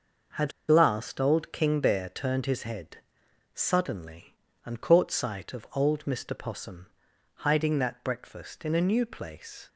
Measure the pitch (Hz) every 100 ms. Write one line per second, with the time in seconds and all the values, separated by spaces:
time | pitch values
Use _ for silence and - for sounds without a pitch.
0 | _ _ _ - 151 - - 156 147 107
1 | - - 135 160 - - 151 151 135 98
2 | 92 - 131 131 135 127 117 107 82 -
3 | _ _ _ _ _ - - 180 180 98
4 | 80 82 - _ _ _ 120 120 - 170
5 | - - 117 98 - 117 - 135 143 151
6 | - 131 - - 120 - - 87 90 _
7 | _ _ _ _ 143 156 151 151 123 -
8 | - 123 - 90 82 - 156 165 180 226
9 | 240 - 85 78 - - -